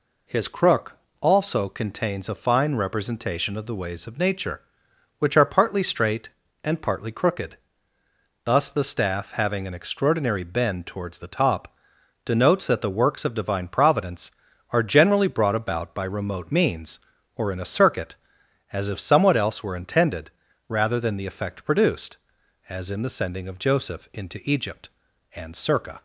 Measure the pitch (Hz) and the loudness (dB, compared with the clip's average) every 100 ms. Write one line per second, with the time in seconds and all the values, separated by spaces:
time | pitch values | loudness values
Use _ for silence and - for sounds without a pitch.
0 | _ _ _ 120 - - 180 143 - - | _ _ _ -4 -4 2 4 4 0 -20
1 | _ _ 151 196 - 117 98 - 107 - | _ _ 2 2 2 -2 -2 -4 -6 -2
2 | 110 98 95 101 - 123 151 127 95 110 | -4 -2 -6 -4 0 2 2 0 0 -2
3 | 101 113 104 85 - 104 110 107 87 87 | -4 -4 -4 -4 -4 -6 -6 -6 -6 -8
4 | - 123 185 190 - 69 _ _ _ _ | -10 -2 -2 -2 -6 -8 _ _ _ _
5 | _ _ 147 151 143 - 220 202 185 - | _ _ 4 4 6 4 4 2 -2 0
6 | 110 110 - _ _ _ 151 160 - 92 | 0 0 -8 _ _ _ -4 -2 -2 -2
7 | 110 110 175 - 85 - _ _ _ _ | -6 0 0 0 -10 -12 _ _ _ _
8 | _ _ _ _ - 131 - 147 135 - | _ _ _ _ 2 2 2 -2 -2 0
9 | 101 95 - - 104 101 95 90 - - | 0 -2 -6 -2 -2 -2 -6 -8 -10 -2
10 | 139 165 135 101 87 98 120 92 - 98 | 0 2 0 -2 -2 -2 0 -2 -8 -10
11 | 87 - 85 - 135 101 - _ _ _ | -10 -10 -14 0 0 0 -6 _ _ _
12 | _ _ - 113 131 190 - 113 104 95 | _ _ -2 4 6 4 2 0 0 2
13 | 131 139 135 113 95 95 90 - 151 120 | 0 0 -4 -4 -2 -2 -2 4 4 4
14 | 90 87 - _ _ _ _ 120 107 143 | -4 -10 -14 _ _ _ _ -2 4 6
15 | 170 101 98 104 104 110 110 82 85 - | 6 4 2 2 2 2 -2 -4 -4 -6
16 | 95 104 101 95 85 160 160 82 82 - | -6 -4 -4 -6 -2 0 0 -2 -10 -14
17 | _ _ _ - 104 92 90 - 196 - | _ _ _ -6 -4 -4 -6 4 4 4
18 | 85 - _ _ _ _ _ 98 101 95 | -10 -14 _ _ _ _ _ -4 -4 -4
19 | - 151 196 127 104 - 101 90 87 160 | 4 6 6 4 0 -2 -6 -6 0 2
20 | 165 87 78 _ _ _ _ 110 110 120 | 2 0 -10 _ _ _ _ 0 2 2
21 | 113 101 98 - 92 - - 151 196 80 | -2 -2 -6 -6 -8 -6 -2 2 2 0
22 | - - _ _ _ _ - 92 92 101 | -12 -16 _ _ _ _ -10 -8 -6 -4
23 | 123 - 92 92 92 90 135 139 - 82 | -4 -2 -4 -4 -8 -4 0 0 -2 -10
24 | - - 95 - - 143 101 - - _ | -10 -12 -10 -8 -4 -2 -4 -10 -18 _
25 | _ _ _ - 80 82 - 143 - - | _ _ _ -14 -10 -6 0 0 -2 -16